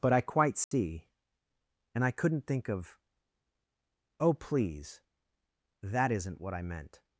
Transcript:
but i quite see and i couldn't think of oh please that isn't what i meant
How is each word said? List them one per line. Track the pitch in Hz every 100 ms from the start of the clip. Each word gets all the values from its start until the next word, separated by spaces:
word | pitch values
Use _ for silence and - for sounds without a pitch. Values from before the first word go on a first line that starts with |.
but | 131
i | 123
quite | - 156 151 -
see | - 139 85 82 _ _ _ _ _ _ _ _ _
and | 117
i | 127
couldn't | - 170 156 -
think | 131 120
of | 98 87 - _ _ _ _ _ _ _ _ _ _ _ _
oh | 165
please | 151 - 143 98 73 71 - _ _ _ _ _ _ _ _
that | 98 120 127
isn't | 107 92 85
what | 92
i | 90
meant | 87 85 76 - _